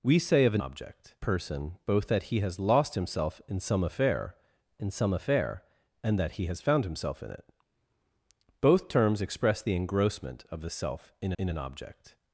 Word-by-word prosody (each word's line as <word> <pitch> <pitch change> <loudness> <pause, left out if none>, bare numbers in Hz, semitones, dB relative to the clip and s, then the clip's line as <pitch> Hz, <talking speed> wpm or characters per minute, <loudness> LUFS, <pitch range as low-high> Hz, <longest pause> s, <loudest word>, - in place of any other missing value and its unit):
We 140 +7 +6
say 165 -6 +6
of 115 -3 +4
an 105 - +2
object 65 -8 -8
person 75 +5 -3
both 100 0 +1
that 105 -4 +1
he 115 - -1
has 95 -2 -3
lost 115 +9 +4
himself 80 -4 -2
in 95 -3 -4
some 100 -1 +1
affair 135 +10 0 0.4
in 100 - -4
some 100 +1 0
affair 140 +10 0 0.4
and 110 -2 +2
that - - -1
he 100 -3 -4
has 85 -1 -5
found 145 -2 +3
himself 80 -5 -5
in - - -10
it. - - -14 1.2
Both 170 +7 +6
terms 105 -4 +3
express 105 +2 +1
the 105 - -1
engrossment 90 -8 -1
of 80 -1 -9
the 85 - -7
self - - -5
in 95 -1 -3
in 95 0 -3
an 85 -2 -3
object. 65 0 -11
100 Hz, 185 wpm, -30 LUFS, 90-110 Hz, 1.2 s, We